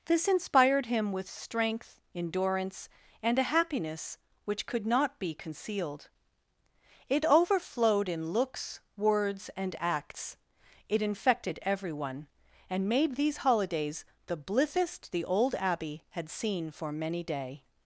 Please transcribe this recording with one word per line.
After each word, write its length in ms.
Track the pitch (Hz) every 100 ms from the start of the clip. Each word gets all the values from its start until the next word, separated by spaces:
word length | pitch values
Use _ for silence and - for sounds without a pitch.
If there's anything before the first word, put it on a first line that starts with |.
This 220 | - 330 392
inspired 600 | 381 - 269 262 277 233
him 240 | 233 208
with 180 | 190 190
strength, 680 | - - 226 226 226 - - _
endurance, 760 | 175 170 180 190 190 190 - - - _ _
and 160 | 226 247
a 60 |
happiness 720 | 233 311 339 269 160 156 - - _ _
which 200 | - 208
could 220 | - 240 208
not 320 | 240 285 _
be 160 | 180
concealed. 760 | 156 160 156 - 202 160 147 - _ _ _ _ _ _ _ _ - _
It 160 | 285
overflowed 840 | - 311 349 392 - - 226 208 190
in 220 | 165 160
looks, 480 | 202 254 - - - _ -
words, 520 | 214 208 202 196 -
and 200 | - 190 -
acts; 580 | 170 151 - - - - _ _ - - -
it 120 | 208
infected 580 | 208 202 262 233 - -
everyone, 680 | 190 196 190 147 139 131 151 _ _ _ _
and 200 | 190 190
made 260 | 247 311
these 220 | 262 294 -
holidays 680 | 269 226 185 160 147 156 - _
the 120 | - 165
blithest 760 | 147 220 294 359 349 - -
the 120 | 180
old 280 | - 190 254
abbey 480 | - 190 170 160 151 _
had 180 | 185 156
seen 420 | - 220 190 160
for 200 | - 156
many 300 | 151 160 170
day. 400 | 170 143 131 139 _ _